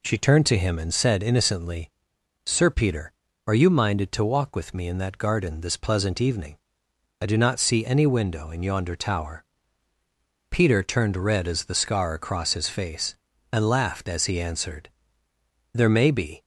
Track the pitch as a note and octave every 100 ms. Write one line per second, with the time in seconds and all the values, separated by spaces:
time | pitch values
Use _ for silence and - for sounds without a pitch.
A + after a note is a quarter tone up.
0 | - A2 - D3+ D3+ G#2+ F#2 E2 E2 -
1 | B2+ G2+ G#2+ B2 - F#2+ E2+ E2+ E2 _
2 | _ _ _ _ - - F3 - G#2+ D#2
3 | - _ _ _ - A2 F3+ D#3+ G#2+ G2+
4 | G2 - G#2+ C#3 C#3 G2 - F#2 F2 F#2
5 | F#2+ - G#2+ G#2+ F2+ D#2+ F2+ - - G#2+
6 | F#2+ F#2 B2+ A2+ D2+ D2+ _ _ _ _
7 | _ _ G#2 A2 A#2+ B2 - A#2 A2 C3+
8 | D3+ B2 G2 D#2+ D#2 E2 F#2 G2 F2 E2+
9 | - F#2 D2+ D#2 _ _ _ _ _ _
10 | _ _ _ _ _ - F3 G2+ - B2
11 | G#2+ F#2 G2 G#2 F2 E2 - F#2 - G2+
12 | F2 D#2+ - F2+ D#2+ G2 - - F2+ D#2
13 | - - _ _ _ A#2 G#2+ B2+ A#2+ -
14 | - E2+ - F2+ E2+ E2 - D#2+ - _
15 | _ _ _ _ _ _ _ A2+ A#2 G#2+
16 | C#3+ B2 D2+ -